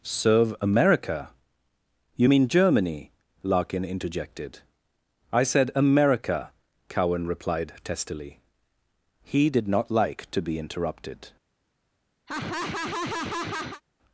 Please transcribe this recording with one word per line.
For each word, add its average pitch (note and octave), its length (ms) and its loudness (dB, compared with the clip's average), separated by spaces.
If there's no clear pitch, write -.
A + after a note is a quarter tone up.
"Serve A2+ 580 2
America? G2+ 680 2
You B2 120 4
mean C3+ 220 6
Germany?" G#2 640 2
Larkin F#2 400 0
interjected. E2+ 800 -8
"I A#2+ 100 2
said C3 320 2
America," C#3 800 2
Cowan F2 400 -2
replied E2 460 -4
testily. D2+ 560 -10
He C#3+ 260 0
did A#2+ 180 0
not G2+ 240 0
like G#2 400 -2
to G2 100 -2
be E2 160 -4
interrupted. D#2 760 -8